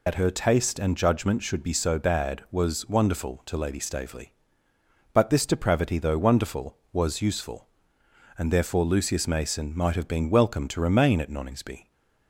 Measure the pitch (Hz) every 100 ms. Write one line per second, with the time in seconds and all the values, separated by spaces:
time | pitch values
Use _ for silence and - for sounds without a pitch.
0 | - 90 92 - 113 123 - - 95 85
1 | 87 82 98 117 - 87 82 80 90 80
2 | 90 82 69 67 - 90 87 80 - 110
3 | 107 85 67 65 - 82 73 69 - 71
4 | 64 62 - _ _ _ _ _ _ _
5 | _ 110 - 147 - - - 85 87 85
6 | 80 78 104 120 107 69 67 _ _ 87
7 | 82 - 104 - - 57 _ _ _ _
8 | _ _ - - 82 87 85 92 85 98
9 | - 87 - 80 78 - 76 82 87 85
10 | - 82 80 113 113 - 71 - 82 104
11 | 143 92 73 73 65 64 - 65 _ _
12 | _ _